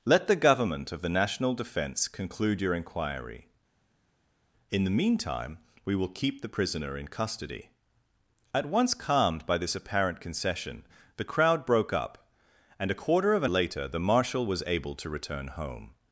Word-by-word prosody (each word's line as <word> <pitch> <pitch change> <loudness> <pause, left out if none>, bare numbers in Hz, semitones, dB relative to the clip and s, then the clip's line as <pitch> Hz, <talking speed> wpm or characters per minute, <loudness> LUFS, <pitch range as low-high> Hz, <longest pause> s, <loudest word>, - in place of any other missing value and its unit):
Let 180 - +6
the 210 - +6
Government 120 - +4
of - - -9
the 85 -1 -1
National 100 +7 +2
Defence 120 - -1
conclude 105 +2 -2
your 95 -2 +1
inquiry. 85 -7 -6 1.2
In 100 -1 +2
the 95 +2 +2
meantime 215 - 0 0.3
we 100 - 0
will 95 -1 0
keep 135 +9 -3
the 115 - -8
prisoner 75 -9 -2
in 70 +1 -10
custody." 110 +3 -6 0.8
At - - +1
once 240 +9 +3
calmed 90 - +2
by 90 - +2
this 85 0 -1
apparent 95 -2 -1
concession, 85 -2 -4 0.3
the - - -4
crowd 160 +1 +4
broke 115 -4 +3
up, - - -4 0.5
and 95 - -2
a 100 - -2
quarter 185 +6 +4
of 210 - +2
an - - +2
later 90 -6 0
the 85 - -4
Marshal 125 +6 +3
was 95 -2 -1
able 85 -5 -2
to - - -8
return 70 -2 -6
home. 70 -2 -10
95 Hz, 165 wpm, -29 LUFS, 85-125 Hz, 1.2 s, Let